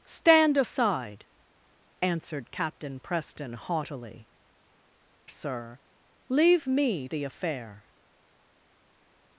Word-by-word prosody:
"Stand 315 Hz, -3 st, +6 dB
aside!" 200 Hz, -, 0 dB, 0.8 s
answered 165 Hz, -7 st, -2 dB
Captain 150 Hz, -5 st, -6 dB
Preston, 150 Hz, -3 st, -5 dB
haughtily. 125 Hz, -6 st, -7 dB, 1.0 s
"Sir. 120 Hz, -3 st, -6 dB, 0.5 s
Leave 320 Hz, +3 st, +5 dB
me 260 Hz, -, 0 dB
the 150 Hz, 0 st, -4 dB
affair." 125 Hz, -, -6 dB
155 Hz, 70 wpm, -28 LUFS, -, 1.0 s, Stand